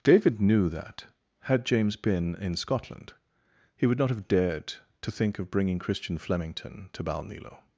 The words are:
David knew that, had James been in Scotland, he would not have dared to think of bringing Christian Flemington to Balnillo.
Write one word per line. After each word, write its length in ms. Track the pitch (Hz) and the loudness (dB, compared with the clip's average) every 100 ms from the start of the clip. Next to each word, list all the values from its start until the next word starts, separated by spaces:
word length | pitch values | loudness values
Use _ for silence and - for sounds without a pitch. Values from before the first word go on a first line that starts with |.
David 380 | - 180 - 107 | 8 8 6 2
knew 260 | 101 110 87 | 4 4 4
that, 360 | 80 - - - _ _ _ | -2 -10 -16 -20 _ _ _
had 220 | - 131 | -2 -2
James 320 | 123 117 107 | 2 2 2
been 380 | 104 110 92 85 | 0 0 0 0
in 200 | 85 95 | -4 -6
Scotland, 580 | 85 - 131 - - - - _ _ _ _ _ _ | -6 -4 -4 -4 -18 -18 -20 _ _ _ _ _ _
he 80 | |
would 140 | 127 123 | 0 2
not 100 | 135 | 0
have 180 | 113 95 | -2 0
dared 460 | 95 90 78 - - _ _ | 2 2 -2 -10 -16 _ _
to 100 | - | -10
think 260 | - 107 101 | -2 -2 -2
of 140 | 92 | -4
bringing 260 | 101 95 90 | 0 0 -2
Christian 400 | - 98 - 82 | -2 -4 -4 -8
Flemington 720 | - 90 82 - - - 95 | -2 -4 -4 -10 -12 -14 -16
to 100 | - | -8
Balnillo. 580 | 80 78 73 - - - _ | -6 -6 -8 -14 -16 -20 _